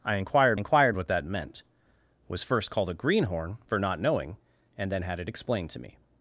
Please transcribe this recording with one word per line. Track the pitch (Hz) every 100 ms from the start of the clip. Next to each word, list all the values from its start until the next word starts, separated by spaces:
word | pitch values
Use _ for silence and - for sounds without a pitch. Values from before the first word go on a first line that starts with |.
I | -
inquired | 101 95 143 131
inquired | 104 101 151 135
what | 95 87
that | 90
meant, | 76 98 71 - _ _ _ _ _ _ _
was | 90
first | - 120 -
called | - 90
a |
greenhorn | 85 131 214 120 85 82 110
for | _ 104
not | 98 82
knowing, | 131 127 69 101 _ _ _ -
and | 95
then | 95
had | 90 87
it | 87
explained | - - 113 82
to | -
me. | 60 - _ _